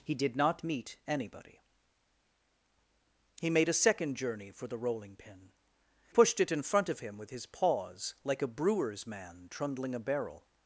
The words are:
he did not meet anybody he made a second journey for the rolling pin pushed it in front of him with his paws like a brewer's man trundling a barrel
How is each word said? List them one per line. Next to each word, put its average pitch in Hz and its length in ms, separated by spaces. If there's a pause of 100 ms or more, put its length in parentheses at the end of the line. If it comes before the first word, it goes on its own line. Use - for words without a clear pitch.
he 151 120
did 127 200
not 151 280
meet 156 340 (100)
anybody 120 520 (1800)
he 165 100
made 160 200
a 165 40
second 170 420
journey 107 360
for 123 160
the 120 100
rolling 110 380
pin 95 360 (580)
pushed 220 320
it 180 100
in 151 120
front 202 260
of 151 100
him 104 180
with 107 140
his 123 160
paws 101 680 (100)
like 139 180
a 135 40
brewer's 131 600
man 90 420
trundling 131 460
a 120 40
barrel 113 480 (180)